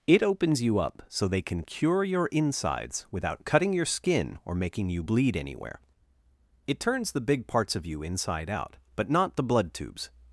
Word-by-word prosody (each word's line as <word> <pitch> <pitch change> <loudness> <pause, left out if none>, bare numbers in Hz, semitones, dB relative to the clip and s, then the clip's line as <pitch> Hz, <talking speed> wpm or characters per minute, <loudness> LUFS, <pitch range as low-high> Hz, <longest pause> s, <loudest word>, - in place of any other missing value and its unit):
"It - - +9
opens 175 - +3
you 115 -3 +3
up 95 - -3
so 100 - 0
they 95 0 0
can 85 -2 -5
cure 170 - +1
your 185 -3 +1
insides 155 -3 -1
without - - -4
cutting 180 +6 +4
your 170 -2 +2
skin 175 -2 +1
or 90 - -5
making 90 +2 -2
you 85 -1 -3
bleed 120 +8 +2
anywhere. 70 0 -7 0.9
It 140 - -1
turns 235 -3 0
the - - -2
big 125 -1 +1
parts 115 -5 +1
of 85 - -5
you 75 -2 -7
inside 85 -1 -3
out, - - -5 0.2
but - - -2
not 180 +5 +3
the 145 - 0
blood 120 -9 +2
tubes. - - -8
120 Hz, 190 wpm, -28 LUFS, -, 0.9 s, It